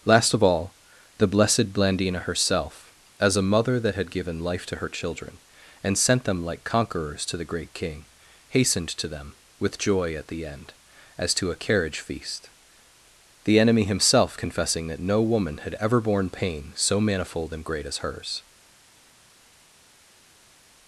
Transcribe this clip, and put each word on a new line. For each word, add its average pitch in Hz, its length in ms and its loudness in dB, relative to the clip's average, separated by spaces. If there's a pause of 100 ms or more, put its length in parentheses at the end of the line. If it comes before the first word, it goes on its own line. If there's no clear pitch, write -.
Last 113 300 6
of 110 80 2
all, 90 340 4 (440)
the 107 80 6
blessed 101 440 4
Blandina 95 500 2
herself, - 760 -2 (240)
as 101 180 4
a 98 60 2
mother 117 360 2
that 110 140 0
had 92 160 -2
given 85 300 -4
life 87 260 -4
to 82 120 -8
her 80 120 -6
children, - 480 -8 (460)
and 98 120 0
sent 127 280 2
them 90 200 -2
like 85 200 -8
conquerors 85 640 -2
to - 100 -6
the 85 80 -6
great 78 300 -8
King, 78 320 -8 (420)
hastened 101 400 0
to - 180 -8
them, 73 280 -12 (240)
with 98 180 -2
joy 90 380 0
at 73 140 -10
the 82 140 -6
end, 73 300 -12 (460)
as 87 160 0
to 92 160 0
a 80 40 -4
carriage 85 440 0
feast; - 500 -10 (920)
the 107 160 6
enemy 113 240 6
himself 98 560 2
confessing 82 500 -4
that 73 140 -8
no 101 200 2
woman 104 440 0
had - 160 -8
ever 110 200 2
borne 101 300 0
pain 78 440 -6
so - 260 0
manifold 87 520 -2
and 78 120 -10
great 78 200 -6
as 69 120 -8
hers. - 480 -8 (2500)